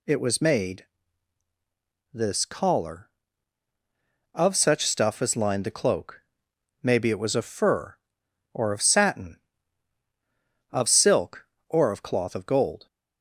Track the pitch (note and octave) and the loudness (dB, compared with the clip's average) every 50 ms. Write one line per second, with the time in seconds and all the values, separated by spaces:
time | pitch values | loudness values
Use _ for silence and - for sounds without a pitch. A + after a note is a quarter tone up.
0 | _ - D3 B2+ B2+ B2 A2 - D3+ D#3+ D3 A2 F#2+ F#2 F#2 F#2+ - _ _ _ | _ 0 -2 0 0 -2 -2 2 2 2 2 2 0 -4 -8 -12 -16 _ _ _
1 | _ _ _ _ _ _ _ _ _ _ _ _ _ _ _ _ _ _ _ _ | _ _ _ _ _ _ _ _ _ _ _ _ _ _ _ _ _ _ _ _
2 | _ _ - A2+ A2+ G#2 F#2+ - - _ - - F#3+ F#3 E3 A#2 E2 D#2+ D#2+ F#2+ | _ _ -6 -2 -2 -2 0 -2 -4 _ -4 -2 0 2 2 0 -2 -6 -12 -14
3 | G2+ _ _ _ _ _ _ _ _ _ _ _ _ _ _ _ _ _ _ _ | -18 _ _ _ _ _ _ _ _ _ _ _ _ _ _ _ _ _ _ _
4 | _ _ _ _ _ _ _ - E3+ G3 F#3+ - - D3+ D3+ - - - - - | _ _ _ _ _ _ _ 0 0 0 2 2 2 2 2 0 -2 -4 0 0
5 | A2+ G#2+ - - C3 A#2 - A#2 G#2+ G#2 G2 G2+ F#2 F#2 - - - C3+ G2+ D#2+ | 0 -2 0 -2 -4 -4 -2 -2 0 0 -2 -2 -4 -6 -8 -2 -2 -2 -2 -2
6 | - - - - _ _ _ _ _ _ _ _ _ _ _ _ - B2+ B2 A#2 | -6 -12 -20 -20 _ _ _ _ _ _ _ _ _ _ _ _ 0 2 2 2
7 | A2 A#2 A2 F#2 A2 G#2+ - A#2+ - - - - A3 G3 C3 E2+ B1+ - - _ | 2 0 -2 -2 -2 -2 -2 -4 -4 -6 -4 0 0 2 2 0 -4 -12 -20 _
8 | _ _ _ _ _ _ _ _ _ _ _ - A2+ G#2+ G#2 G#2 - - - G#3 | _ _ _ _ _ _ _ _ _ _ _ -4 -2 -2 -2 0 0 2 4 4
9 | G#3 G3 - - G2 E2+ D#2 _ _ _ _ _ _ _ _ _ _ _ _ _ | 2 2 -2 -6 -14 -16 -16 _ _ _ _ _ _ _ _ _ _ _ _ _
10 | _ _ _ _ _ _ _ _ _ _ _ _ _ _ - B2+ A#2+ - - - | _ _ _ _ _ _ _ _ _ _ _ _ _ _ -4 -2 2 4 4 6
11 | - G3+ F#3+ A#2 F2 - - - _ _ _ _ _ _ - E3 D3+ A2 G2 - | 6 6 4 4 2 -2 -12 -20 _ _ _ _ _ _ 2 2 2 2 0 -4
12 | - - - G2+ F2 F#2 - G2+ F2+ - C3 C#3 A#2 D#2+ - - - _ _ _ | -6 -4 -4 -2 -2 -4 -6 -10 -4 0 0 2 2 0 -4 -12 -18 _ _ _
13 | _ _ _ _ | _ _ _ _